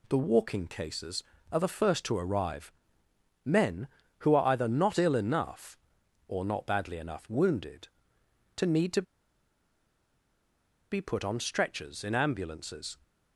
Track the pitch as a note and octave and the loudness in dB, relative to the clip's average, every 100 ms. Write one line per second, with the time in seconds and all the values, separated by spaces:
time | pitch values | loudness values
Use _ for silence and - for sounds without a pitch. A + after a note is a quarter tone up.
0 | - C3+ D#3+ A3+ - G#2 E2+ - E2 - | 0 0 4 4 4 -6 -4 -6 -6 -6
1 | E2 - - - - E3 F3+ - G#3+ D#3+ | -8 -10 -12 -20 -4 -2 -2 2 2 2
2 | - G#2+ F2 G2+ F2 D2 - _ _ _ | 0 -2 2 0 0 -4 -12 _ _ _
3 | _ _ _ _ - G3 D3 E2+ C3 _ | _ _ _ _ 2 4 2 -2 -10 _
4 | _ _ D3+ D3 C3 C3 A#2+ B2 G3 - | _ _ 4 6 4 2 2 2 2 4
5 | D#3+ B2+ G2+ D#3 D2 - - - _ _ | 2 2 0 -2 -4 -10 -18 -20 _ _
6 | _ _ - F#2+ F#2+ G2+ - G2+ - E2+ | _ _ -6 -4 -2 -4 0 -2 -2 -8
7 | E2 D#2 - A2+ F#3+ C#3 D2+ - - _ | -8 -10 -4 2 2 2 -4 -16 -20 _
8 | _ _ _ _ _ - F3+ D#3+ F3+ G3+ | _ _ _ _ _ -2 2 2 2 -2
9 | F#3 _ _ _ _ _ _ _ _ _ | -4 _ _ _ _ _ _ _ _ _
10 | _ _ _ _ _ _ _ _ _ G3+ | _ _ _ _ _ _ _ _ _ -4
11 | - G#2 G2 A#2 - - F#3 - D2 - | -2 -4 -2 -4 -2 0 -2 -2 -12 -10
12 | G#2 A#2+ D3 G#2 E2+ D#2 - D#2 - - | -2 0 0 0 -6 -8 -12 -10 -12 -14
13 | _ _ _ | _ _ _